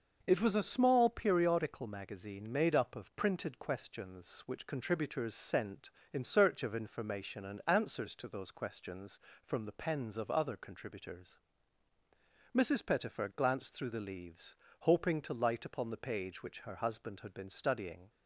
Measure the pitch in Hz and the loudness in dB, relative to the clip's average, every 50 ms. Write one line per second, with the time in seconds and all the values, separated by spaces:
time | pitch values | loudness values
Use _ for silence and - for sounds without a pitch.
0 | _ _ _ _ _ - 180 165 214 226 185 214 190 - - - 254 254 254 247 | _ _ _ _ _ 4 4 6 6 4 4 4 0 0 2 4 6 8 8 8
1 | 233 233 - - - 214 185 175 170 170 170 170 165 143 - - 131 107 104 98 | 6 6 4 2 2 4 6 6 6 6 4 4 2 -2 -4 -8 -8 -6 -6 -8
2 | 98 - 104 92 98 107 98 98 104 110 120 143 160 170 151 139 123 - - 110 | -6 -8 -8 -8 -8 -8 -8 -8 -8 -2 2 4 4 6 6 6 4 4 -4 -10
3 | 98 - _ - - 208 190 - - 160 127 _ - - 139 - - - - - | -10 -10 _ 0 2 2 2 0 -2 -6 -6 _ -4 -4 -4 -4 -4 -10 -8 -8
4 | 98 92 92 92 87 - - - - - 127 - - - - 131 - - 175 160 | -8 -8 -10 -12 -12 -10 -12 -10 -6 -6 -8 -8 -6 -6 -6 -6 0 -2 0 0
5 | 151 143 - 139 120 113 - - - - - 139 110 101 98 - - - _ _ | -2 -4 -4 -4 -4 -4 -4 -6 -4 0 0 0 0 0 -8 -12 -16 -20 _ _
6 | - _ - 139 123 - - 208 202 185 - - - 110 101 113 110 104 - - | -20 _ -6 -6 -4 4 6 8 8 8 6 0 -4 -2 -2 -4 -6 -4 -6 -6
7 | 110 107 104 101 95 - - 107 98 98 101 104 - - 175 214 220 - - - | -4 -4 -4 -4 -6 -8 -10 -8 -8 -8 -8 -2 2 4 4 4 4 0 -4 -6
8 | 113 98 - - - 110 - 101 95 - - - - 98 - - - 98 87 92 | -6 -6 -8 -12 -10 -8 -6 -6 -8 -8 -6 -6 -6 -6 -6 -8 -8 -8 -8 -8
9 | 98 101 - - _ - - - _ - - 123 107 104 - - - 165 160 143 | -10 -12 -14 -16 _ -20 -20 -20 _ -4 -4 -2 -2 -6 -10 -6 -4 -2 -2 -2
10 | 123 110 101 113 107 - - 156 151 139 107 - - - 90 - - 104 - 98 | -4 -4 -4 -6 -2 0 2 2 2 0 -4 -8 -10 -14 -14 -12 -12 -12 -12 -10
11 | - - 90 87 90 - - _ _ _ _ _ _ _ _ _ _ _ _ _ | -12 -12 -12 -12 -14 -20 -20 _ _ _ _ _ _ _ _ _ _ _ _ _
12 | _ _ _ _ _ _ _ _ _ _ - 240 254 - 294 - - - 160 131 | _ _ _ _ _ _ _ _ _ _ 2 2 4 4 2 -2 2 2 0 0
13 | - 113 - - 104 101 - - 139 127 131 135 - - - - 139 123 107 113 | 0 -4 -4 -4 -4 -4 0 2 2 2 2 2 -4 -10 -8 -6 -6 -4 -4 -4
14 | 104 98 95 90 87 87 82 - - - - _ _ - - _ - 160 170 170 | -4 -4 -6 -8 -10 -12 -12 -12 -14 -14 -14 _ _ -20 -20 _ 4 4 6 6
15 | - 185 160 156 - - 143 117 120 117 117 113 - 123 - - 120 113 113 - | 4 0 -2 -2 -2 -6 -2 2 2 2 2 0 -6 -8 -4 -4 -4 -4 -4 -6
16 | - 135 117 101 92 95 92 - - 87 - - - 113 95 - 117 117 110 - | -6 -4 -4 -4 -4 -6 -8 -8 -10 -10 -10 -10 -12 -12 -6 -2 -2 -2 -2 -4
17 | - 113 101 - - 104 _ 101 95 95 - - - 143 127 120 101 87 82 87 | -10 -12 -10 -10 -12 -12 _ -10 -10 -8 -10 -2 0 0 0 0 -4 -8 -8 -12
18 | 90 104 _ _ _ | -16 -20 _ _ _